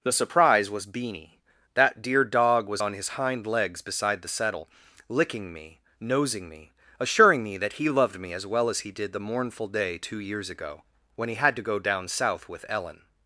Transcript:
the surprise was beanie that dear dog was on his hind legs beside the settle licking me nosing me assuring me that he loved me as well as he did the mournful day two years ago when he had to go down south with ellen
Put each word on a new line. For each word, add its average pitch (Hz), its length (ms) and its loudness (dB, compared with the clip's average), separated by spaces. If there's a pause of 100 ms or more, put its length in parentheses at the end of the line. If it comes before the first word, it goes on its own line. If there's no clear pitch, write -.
the 127 80 2
surprise 123 580 6
was 101 180 -6
beanie 101 500 -8 (380)
that 127 260 4
dear 127 220 2
dog 120 440 4
was 101 140 -4
on 104 140 0
his 98 160 -8
hind 127 380 -4
legs 104 340 0
beside 101 420 -4
the 85 60 -12
settle 101 400 -4 (400)
licking 113 440 -2
me 80 280 -18 (180)
nosing 113 520 -2
me 78 220 -20 (280)
assuring 160 420 6
me 104 140 -6
that 101 180 -2
he 151 140 0
loved 127 300 2
me 90 160 -8
as 95 120 -8
well 117 220 0
as 104 120 -2
he 104 100 -10
did 98 240 -6
the 101 60 -4
mournful 113 480 -6
day 98 280 -2
two 107 220 -10
years 101 320 -6
ago 78 320 -12 (320)
when 117 160 -4
he 113 60 -6
had 131 200 4
to 120 60 -6
go 104 160 0
down 95 300 0
south 104 380 -2
with 85 220 -12
ellen 87 380 -6 (180)